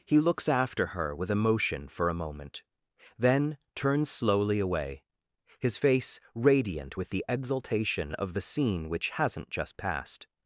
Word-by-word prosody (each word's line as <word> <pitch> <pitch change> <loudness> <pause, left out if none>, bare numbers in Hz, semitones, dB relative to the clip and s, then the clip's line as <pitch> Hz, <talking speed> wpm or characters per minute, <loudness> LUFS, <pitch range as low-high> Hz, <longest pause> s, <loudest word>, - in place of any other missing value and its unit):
He 150 - +5
looks 170 +3 +2
after 130 0 +1
her 75 -5 -4
with 90 +6 -4
emotion 105 -8 +1
for 85 +5 -1
a - - -2
moment, 75 -4 -9 0.5
then 140 +5 +3 0.2
turns 140 +2 +2
slowly 105 -3 +3
away, 75 -8 -3 0.6
his 125 -5 +3
face 130 -3 +3
radiant 115 - +2
with 95 -1 -6
the 95 - -3
exultation 125 - -2
of 100 -3 -5
the 100 - -3
scene 95 - +1
which 85 0 -2
hasn't - - -1
just - - -4
passed. - - -3
105 Hz, 150 wpm, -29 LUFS, 85-130 Hz, 0.6 s, He